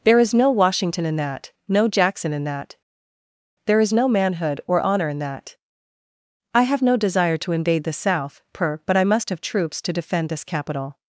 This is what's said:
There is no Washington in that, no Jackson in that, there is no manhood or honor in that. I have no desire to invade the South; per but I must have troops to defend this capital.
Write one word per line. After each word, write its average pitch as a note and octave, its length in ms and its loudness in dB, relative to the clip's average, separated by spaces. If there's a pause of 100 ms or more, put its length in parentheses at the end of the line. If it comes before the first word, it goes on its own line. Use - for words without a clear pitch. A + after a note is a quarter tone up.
There A#3 160 6
is A#3 140 2
no B3 160 4
Washington F#3 560 0
in D#3 120 -2
that, C#3+ 340 -6 (160)
no G#3 200 2
Jackson F#3 460 0
in D3 120 -4
that, C#3+ 300 -8 (880)
there G#3+ 140 4
is G#3+ 140 2
no B3+ 160 2
manhood F3+ 580 0
or F3 140 2
honor G3 260 0
in D3 120 -4
that. C#3 360 -10 (960)
I A#3+ 100 4
have C4+ 180 0
no B3 160 2
desire F3+ 400 0
to E3+ 160 -4
invade E3 320 0
the D#3 80 -4
South; D#3 480 -4 (100)
per D#3 340 -4
but F#3+ 120 0
I F#3+ 80 4
must G#3+ 240 0
have E3+ 100 -6
troops - 440 -4
to E3+ 100 -4
defend E3 360 -4
this D#3 140 -6
capital. C#3+ 540 -6 (160)